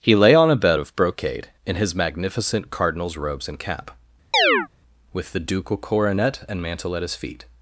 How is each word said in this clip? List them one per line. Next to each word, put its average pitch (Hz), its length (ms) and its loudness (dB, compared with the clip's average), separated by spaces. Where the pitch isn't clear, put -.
He 113 120 6
lay 104 180 8
on 160 160 6
a 151 60 4
bed 87 240 4
of 73 180 -6
brocade 69 540 -2
in 95 100 -2
his 90 180 -2
magnificent 90 760 -4
Cardinal's 85 460 -2
robes 73 320 -6
and 76 100 -10
cap, - 320 -8
with - 200 -6
the 92 80 -2
ducal 95 360 -2
coronet 104 680 0
and 92 160 -6
mantle 85 320 -6
at 85 80 -4
his 85 140 -6
feet. - 280 -12